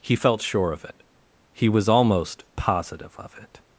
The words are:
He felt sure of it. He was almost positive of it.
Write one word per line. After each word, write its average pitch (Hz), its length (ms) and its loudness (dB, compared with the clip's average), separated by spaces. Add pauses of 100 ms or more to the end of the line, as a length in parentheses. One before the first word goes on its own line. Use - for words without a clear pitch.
He - 140 0
felt 117 280 0
sure 92 300 -2
of - 140 -12
it. - 180 -20 (480)
He - 160 0
was 107 200 2
almost 110 560 2 (120)
positive 90 600 -4
of - 200 -18
it. - 220 -20 (180)